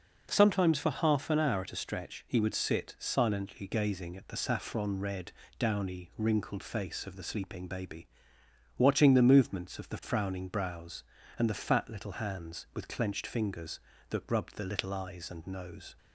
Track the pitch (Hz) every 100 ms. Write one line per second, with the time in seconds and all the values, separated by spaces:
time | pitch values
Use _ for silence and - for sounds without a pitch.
0 | _ _ - - 202 196 175 151 151 -
1 | 160 143 - 156 151 98 92 - - 95
2 | 87 - - 120 107 - - 107 - -
3 | - - 117 101 98 - 98 110 104 92
4 | 87 92 - - - 113 - 110 104 98
5 | 101 98 90 - - _ 117 104 95 90
6 | 87 - 110 107 - 101 - 113 92 -
7 | - 92 92 107 98 95 90 92 92 82
8 | - _ _ _ _ _ _ - 127 139
9 | 147 131 123 139 - 92 90 - - 107
10 | - 113 98 92 92 104 92 85 85 -
11 | - - - - 117 107 - 123 - 107
12 | 104 - 107 95 82 85 - - - -
13 | 107 98 - 120 104 87 80 - _ -
14 | _ 104 - 113 92 - 95 101 95 98
15 | 92 90 - 85 82 95 90 90 - -
16 | _